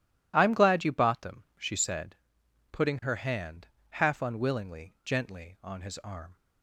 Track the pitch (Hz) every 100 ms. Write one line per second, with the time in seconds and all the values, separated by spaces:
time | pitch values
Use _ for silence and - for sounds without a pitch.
0 | _ _ _ 156 202 220 202 180 156 131
1 | 117 117 95 92 _ _ - 98 - 82
2 | 85 _ _ _ _ _ _ - 151 143
3 | 131 113 131 117 82 85 - _ _ -
4 | 156 147 123 113 127 127 95 80 80 _
5 | - 127 123 90 85 95 92 95 92 -
6 | 107 92 80 90 _ _